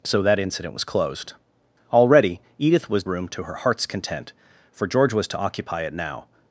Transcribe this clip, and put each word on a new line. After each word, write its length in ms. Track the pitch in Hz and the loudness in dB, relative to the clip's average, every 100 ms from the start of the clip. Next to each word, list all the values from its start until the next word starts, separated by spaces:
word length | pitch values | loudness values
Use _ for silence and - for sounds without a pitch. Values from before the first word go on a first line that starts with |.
So 180 | - 104 | 2 2
that 160 | 98 104 | 4 4
incident 340 | 95 - 85 | 2 -4 -8
was 100 | - | -8
closed. 500 | - 101 78 69 - - _ _ _ _ _ | -4 0 -2 -4 -14 -18 _ _ _ _ _
Already 480 | 120 123 143 101 87 _ - | 6 6 6 2 -4 _ -2
Edith 320 | 147 170 - | 2 2 2
was 140 | 104 92 | -2 -2
room 220 | 90 90 | -6 -6
to 140 | - | -8
her 120 | 90 | -8
heart's 300 | - 127 117 | -2 0 0
content, 480 | - 101 - 76 120 _ _ _ _ | -4 -6 -6 -8 -8 _ _ _ _
for 160 | - 98 | -6 0
George 260 | 127 135 | 2 4
was 140 | 110 95 | 2 -2
to 100 | - | -2
occupy 440 | 98 - - 85 | -4 -4 -6 -4
it 120 | 78 | -4
now. 320 | 85 80 64 - _ _ | -4 -6 -8 -14 _ _